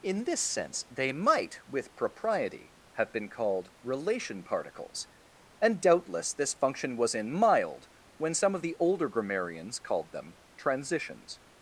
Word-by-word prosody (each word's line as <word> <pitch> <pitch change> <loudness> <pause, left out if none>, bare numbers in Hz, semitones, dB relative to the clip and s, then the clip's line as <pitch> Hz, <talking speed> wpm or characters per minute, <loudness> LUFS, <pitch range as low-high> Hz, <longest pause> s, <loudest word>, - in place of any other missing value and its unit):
In 195 +4 -2
this 330 +4 +1
sense - - 0
they 135 0 0
might 200 - +3
with - - -5
propriety 225 - -2 0.2
have - - -1
been 105 -3 -4
called 95 -3 -2
relation 150 - -2
particles, - - -6 0.5
and 220 -4 +4
doubtless 175 -1 +4
this 140 -1 +1
function 135 -2 -1
was 120 0 +2
in 110 - -3
mild 215 +8 +4 0.3
when 160 +1 -1
some 195 +2 +4
of 175 - -6
the 165 0 -3
older 175 +1 +3
grammarians 95 -7 -3
called - - -3
them - - -12 0.2
transitions. 135 +1 -3
160 Hz, 145 wpm, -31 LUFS, 120-195 Hz, 0.5 s, and